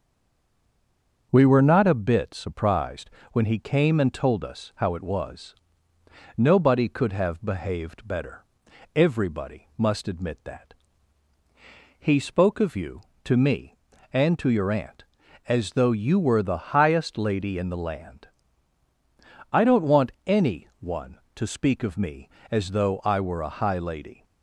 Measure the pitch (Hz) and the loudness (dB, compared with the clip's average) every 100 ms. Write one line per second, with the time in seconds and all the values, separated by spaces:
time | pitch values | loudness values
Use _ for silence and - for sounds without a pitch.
0 | _ _ _ _ _ _ _ _ _ _ | _ _ _ _ _ _ _ _ _ _
1 | _ _ _ 127 135 135 139 175 202 131 | _ _ _ 6 6 6 6 6 4 2
2 | 101 113 - - - - 104 87 65 - | 2 0 0 -10 -12 -2 0 0 -4 -10
3 | - - - 120 107 110 - 139 151 160 | -20 -20 -6 -2 0 -2 -2 0 2 2
4 | 131 - 131 107 64 - - - 95 85 | 2 0 -2 -2 -6 -14 -20 -4 -4 -4
5 | 90 95 73 - - _ _ _ _ _ | -4 -6 -6 -12 -20 _ _ _ _ _
6 | _ - - - 127 190 143 127 117 - | _ -20 -12 0 4 4 4 2 0 -2
7 | 117 95 90 80 101 92 98 87 82 - | -4 -2 -4 -4 -6 -6 -6 -6 -8 -14
8 | 107 90 - - _ _ _ - - 151 | -10 -8 -8 -16 _ _ _ -20 -6 0
9 | 170 113 95 76 67 76 _ - 110 104 | 2 2 -4 -6 -12 -16 _ -2 0 0
10 | - 87 87 73 - 65 _ _ _ _ | -6 -8 -8 -10 -14 -18 _ _ _ _
11 | _ _ _ _ _ _ - - _ _ | _ _ _ _ _ _ -20 -20 _ _
12 | - 143 - - 196 - 202 98 76 64 | 0 0 0 2 2 2 -2 -2 -8 -12
13 | _ _ - 123 139 69 64 _ _ _ | _ _ 0 2 2 0 -6 _ _ _
14 | _ 131 151 170 139 113 95 107 - - | _ 0 0 0 0 0 0 -2 -6 -18
15 | - _ _ - - 123 101 - 123 110 | -20 _ _ -20 -2 -2 0 0 0 0
16 | 110 196 151 113 98 85 - 143 156 165 | 0 2 2 2 0 -6 -2 2 2 2
17 | - - 107 98 98 90 90 87 85 76 | -4 -4 -2 -2 -4 -4 -4 -6 -6 -8
18 | - - - _ _ _ _ _ _ _ | -14 -20 -20 _ _ _ _ _ _ _
19 | _ _ - - - 147 226 247 151 147 | _ _ -20 -20 -2 2 4 4 6 4
20 | 127 _ - 208 151 78 - _ 85 82 | 4 _ -2 2 2 -2 -12 _ -8 -8
21 | 65 65 _ - 110 - 143 123 110 101 | -10 -20 _ -8 -8 -2 -2 0 -4 -4
22 | 90 69 - _ - 110 92 101 101 95 | -6 -6 -20 _ -4 -4 -2 -2 0 -2
23 | 104 98 92 85 76 - 104 92 85 78 | -2 -2 -2 -6 -8 -4 -4 -2 -6 -10
24 | 71 113 _ _ | -12 -20 _ _